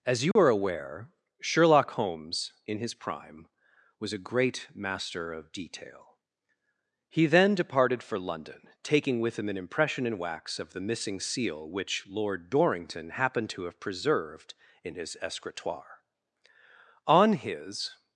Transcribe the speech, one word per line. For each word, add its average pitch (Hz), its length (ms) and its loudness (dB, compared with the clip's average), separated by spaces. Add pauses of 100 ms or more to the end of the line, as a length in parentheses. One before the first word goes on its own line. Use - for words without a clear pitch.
As 123 220 0
you 202 140 4
are 160 100 8
aware, 92 640 -2 (300)
Sherlock 160 500 6
Holmes, 85 600 -4 (120)
in 107 140 -4
his 117 160 -6
prime, 78 520 -10 (520)
was 104 120 -6
a 95 180 -8
great 123 440 0
master 95 580 -6
of 80 200 -12
detail. 71 680 -14 (920)
He 160 200 4
then 185 260 8
departed 131 480 2
for - 160 -6
London, 80 520 -8 (120)
taking 143 380 2
with 113 180 0
him 107 100 -4
an 98 100 -2
impression 131 500 -2
in 113 100 -2
wax 85 400 -6
of 87 160 -10
the 92 80 -8
missing 101 380 -4
seal, 80 500 -4
which 92 380 -4
Lord 98 420 -4
Dorrington 90 600 0
happened 123 400 -2
to 92 140 -8
have 87 140 -10
preserved 90 760 -4 (280)
in 90 120 -10
his 85 260 -10
escritoire. - 840 -8 (1000)
"On 190 280 8
his 98 580 -6 (240)